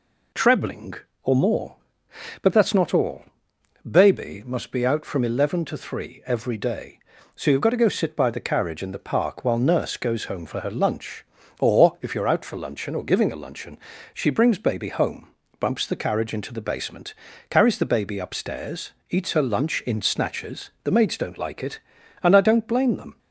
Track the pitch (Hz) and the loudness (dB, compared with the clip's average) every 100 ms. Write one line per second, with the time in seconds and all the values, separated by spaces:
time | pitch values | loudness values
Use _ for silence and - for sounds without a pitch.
0 | _ _ _ - 240 247 110 - 98 - | _ _ _ 0 4 4 0 -6 -12 -14
1 | - _ - 131 190 202 - - _ _ | -18 _ 0 4 4 2 -4 -14 _ _
2 | _ - - - 190 220 185 196 180 175 | _ -18 -16 0 4 4 4 2 2 2
3 | 95 67 - _ _ _ _ _ 127 127 | 0 -4 -16 _ _ _ _ _ 2 6
4 | 202 120 76 98 120 123 - 127 123 147 | 6 4 -6 -10 -6 -8 -4 0 0 0
5 | - 139 120 120 143 175 156 156 - 113 | -2 0 0 2 0 0 -4 -8 -8 -8
6 | 78 - - 120 127 110 123 92 65 _ | -8 -12 -4 -2 -2 -2 -2 -4 -10 _
7 | _ - - - - 139 220 233 226 - | _ -20 -20 -2 2 4 2 2 2 2
8 | 156 - 127 117 - 139 87 80 95 - | -4 0 0 0 -2 -2 -2 -4 -8 -8
9 | - 131 78 - 127 117 135 170 82 - | -4 -2 -2 -2 -2 0 2 2 0 -4
10 | 123 117 - 95 80 101 104 113 185 87 | -4 -4 -4 -8 -6 -6 -6 -2 -2 -2
11 | - - _ _ - _ 127 107 165 - | -12 -16 _ _ -20 _ 2 6 6 4
12 | - 110 104 170 - 90 73 - - 151 | -6 -2 0 0 -2 -8 -8 -8 -6 -6
13 | 127 196 185 78 65 - - 73 - - | 0 0 0 -2 -12 -12 -14 -16 -18 -20
14 | - - 175 165 240 196 - 92 101 - | -16 -4 0 4 4 4 0 -2 -6 0
15 | 117 - - _ _ _ 107 131 - - | -2 -2 -18 _ _ _ -2 -2 -6 -4
16 | 123 110 110 107 - 113 107 65 - 90 | -2 -2 -2 -4 -6 -6 -4 -6 -8 -12
17 | - - - - _ 156 226 - 135 117 | -16 -16 -20 -20 _ 4 4 2 0 0
18 | 101 101 92 - - 65 90 170 - _ | 0 -4 -6 -8 -8 -8 -8 -8 -12 _
19 | _ 175 175 160 131 104 156 - - 110 | _ -4 0 0 2 0 0 -2 -2 -2
20 | - - 101 - 90 - - _ 143 208 | -2 -2 -2 -4 -10 -12 -14 _ 0 2
21 | 214 - 92 - 80 - 135 - _ _ | 2 0 -6 -4 -8 -6 -8 -8 _ _
22 | - - 180 196 196 233 - 240 269 196 | -20 0 6 6 6 2 2 0 0 -2
23 | - - _ | -6 -18 _